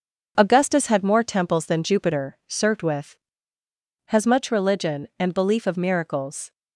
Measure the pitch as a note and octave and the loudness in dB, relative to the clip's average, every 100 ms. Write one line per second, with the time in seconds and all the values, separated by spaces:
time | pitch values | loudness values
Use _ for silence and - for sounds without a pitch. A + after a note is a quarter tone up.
0 | _ _ _ - G3 B3 D4 D4 - G#3 | _ _ _ 2 4 4 4 0 2 0
1 | F#3+ A3 A3+ G3+ F3 E3 - E3 E3 G3 | 2 0 0 -2 0 -2 0 -2 0 0
2 | F3 D3 C3+ _ _ - G#3+ A3 E3 D3 | 0 -2 -6 _ _ -2 -2 0 -2 -4
3 | - _ _ _ _ _ _ _ _ _ | -8 _ _ _ _ _ _ _ _ _
4 | _ A3 A#3 B3+ - A3 F#3+ G3 E3+ C#3+ | _ 0 2 0 0 -2 0 -2 -4 -6
5 | - _ F#3 F3 F#3+ A3+ G#3 F3 F3+ F3+ | -10 _ -4 0 0 0 -2 -2 -2 -2
6 | D#3+ C#3+ C3+ - - _ _ | -2 -6 -6 -12 -14 _ _